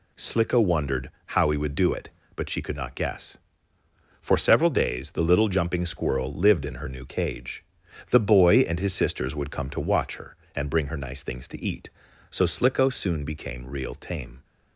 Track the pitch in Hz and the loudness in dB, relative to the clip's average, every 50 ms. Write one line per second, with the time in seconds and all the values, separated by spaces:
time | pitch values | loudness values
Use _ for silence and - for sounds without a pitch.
0 | _ _ _ - - - - 113 113 - - 120 107 90 85 78 73 69 67 65 | _ _ _ -6 -6 0 2 0 2 4 4 4 4 4 2 2 0 0 -2 -4
1 | 65 69 _ _ _ - - 92 85 76 76 73 73 73 71 - 92 82 69 - | -4 -8 _ _ _ -2 0 2 2 2 2 0 -2 -2 0 2 2 2 2 -2
2 | - - _ _ _ _ _ - 78 - - - 78 - - 69 65 62 - - | -8 -14 _ _ _ _ _ -8 -6 -4 -4 -6 -6 -6 -6 -6 -8 -8 -6 -6
3 | 85 67 53 - - - - - _ _ _ _ _ _ _ _ _ _ _ _ | -6 -6 -4 -8 -12 -14 -14 -18 _ _ _ _ _ _ _ _ _ _ _ _
4 | _ _ _ _ _ - 95 87 - - 113 123 156 170 135 98 69 62 60 64 | _ _ _ _ _ 2 2 4 6 4 4 4 4 2 2 2 0 0 -4 -6
5 | 67 - _ - 82 82 90 95 110 104 92 92 85 85 - 85 87 85 - - | -8 -6 _ 0 4 4 4 4 4 2 2 0 0 0 -2 -2 -2 -2 -2 -2
6 | 85 76 67 65 65 67 73 76 90 104 101 78 69 69 64 65 76 71 64 64 | -2 0 0 0 -2 -4 -4 2 4 4 4 4 0 -6 -8 -8 -8 -8 -8 -10
7 | 65 - - - 87 76 60 60 60 - - - _ _ _ _ _ _ - - | -12 -6 -4 -4 -2 -2 -4 -8 -10 -12 -12 -14 _ _ _ _ _ _ -20 -20
8 | - _ - 120 107 98 107 98 90 87 98 123 131 - 85 85 98 98 - - | -4 _ 2 2 4 6 6 8 8 8 6 4 4 2 0 -2 0 0 2 2
9 | 85 76 - - 64 67 73 73 73 73 - - 71 67 - 82 78 87 101 82 | 2 0 0 -4 -4 -4 -2 -4 -4 -4 -4 -4 -4 -2 -4 -4 0 2 0 0
10 | - - - - - - - _ _ _ _ 71 73 71 76 82 73 69 76 71 | 0 -2 -10 -12 -14 -16 -18 _ _ _ _ -4 -4 0 0 0 0 0 -4 -6
11 | 67 64 65 - - - 62 64 65 - - - 92 104 - - - - _ _ | -6 -6 -8 -6 -6 -6 -8 -8 -10 -10 -10 -6 -4 -4 -6 -6 -12 -18 _ _
12 | - _ _ - - _ - - 92 - - - 123 131 - - 131 135 - - | -20 _ _ -20 -16 _ 0 2 2 2 2 2 2 2 4 2 0 2 0 -2
13 | - 92 82 76 71 73 78 - - 60 58 62 62 64 69 69 64 60 62 - | -2 -2 -2 -2 -2 -4 -6 -6 -8 -10 -10 -8 -10 -8 -6 -6 -6 -6 -8 -10
14 | - - 87 78 60 57 58 65 _ _ _ _ _ _ _ | -8 -8 -8 -8 -8 -12 -16 -20 _ _ _ _ _ _ _